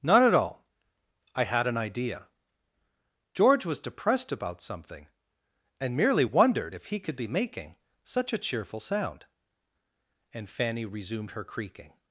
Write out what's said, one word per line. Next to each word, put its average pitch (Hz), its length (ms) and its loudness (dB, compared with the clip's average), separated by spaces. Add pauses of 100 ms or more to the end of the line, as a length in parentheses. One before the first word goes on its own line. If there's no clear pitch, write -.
"Not 196 200 6
at 240 100 6
all. 110 320 2 (680)
I 127 100 2
had 120 220 0
an 120 100 0
idea 110 500 -4 (1040)
George 262 320 4
was 160 140 -4
depressed - 520 -2
about 92 300 -6
something, 80 460 -10 (720)
and 123 160 -2
merely 180 300 4
wondered 120 500 4
if - 140 -12
he 208 140 -6
could 143 180 -6
be 123 100 -4
making 120 480 -4 (280)
such 254 280 -4
a 220 60 -2
cheerful 110 420 -6
sound." 160 460 -6 (1080)
And 110 160 -8
Fanny 117 360 -2
resumed 107 460 -6
her 107 120 -8
creaking. - 540 -10 (140)